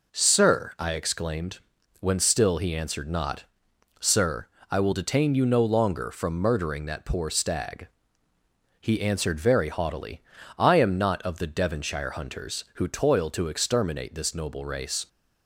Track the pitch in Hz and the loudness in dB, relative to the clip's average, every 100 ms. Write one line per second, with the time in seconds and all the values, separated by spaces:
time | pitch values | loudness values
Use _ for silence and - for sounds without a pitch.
0 | _ - - - 196 90 - - 82 80 | _ 0 2 6 6 4 -2 -6 -4 -4
1 | - - 82 78 87 - _ _ _ _ | -4 -4 -4 -4 -6 -10 _ _ _ _
2 | 92 92 - - 104 85 95 80 78 - | 0 2 2 4 4 4 -2 -4 -4 -6
3 | 73 85 71 - - _ _ _ _ _ | -4 -2 -2 -6 -12 _ _ _ _ _
4 | - 110 85 62 - _ - 98 98 95 | 2 4 2 0 -10 _ -4 0 2 0
5 | 85 139 151 131 127 120 113 110 110 71 | 0 2 2 2 4 4 4 4 2 0
6 | 58 - 90 85 104 120 82 73 76 76 | -6 -4 -4 0 2 2 0 -4 -6 -8
7 | - 92 78 - - 80 58 - - _ | -4 -4 -2 -2 -2 -4 -6 -12 -18 _
8 | _ _ _ _ _ _ _ _ - 110 | _ _ _ _ _ _ _ _ -2 0
9 | 104 98 95 78 107 127 78 - 80 73 | 0 0 0 2 4 4 2 -2 -4 -4
10 | 53 - _ - - - 131 175 107 92 | -10 -12 _ -20 -20 2 4 6 4 4
11 | 101 90 92 82 85 73 90 80 - 73 | 0 0 -4 -4 -6 -2 -2 -2 -6 -6
12 | 69 - 69 - - - - - 92 - | -6 -8 -10 -10 -10 -10 -12 -4 -4 0
13 | 143 120 78 - 80 76 - 123 95 71 | 2 2 0 -4 -4 -2 0 0 0 -4
14 | 62 80 78 82 76 69 69 69 64 - | -8 -6 -6 -4 -6 -6 -8 -8 -6 -8
15 | - _ _ _ | -8 _ _ _